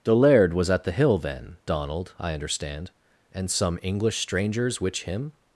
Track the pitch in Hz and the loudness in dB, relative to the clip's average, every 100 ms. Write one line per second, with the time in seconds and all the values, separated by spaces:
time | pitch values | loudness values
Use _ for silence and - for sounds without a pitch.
0 | - 113 139 131 92 87 87 92 - 85 | 4 6 8 8 6 2 2 0 0 2
1 | 147 95 73 65 58 87 - 78 71 80 | 2 2 -2 -8 -12 -14 -4 -4 -2 -6
2 | 95 - 87 78 73 - 73 73 92 _ | -8 -8 -6 -6 -6 -6 -6 -10 -12 _
3 | _ _ _ 95 95 - 92 85 92 101 | _ _ _ -8 -4 0 0 -2 -4 0
4 | 113 - - 92 104 107 123 120 92 - | -2 -2 -4 -2 -2 -2 -4 -2 -4 -4
5 | - 98 147 _ _ | -6 -6 -8 _ _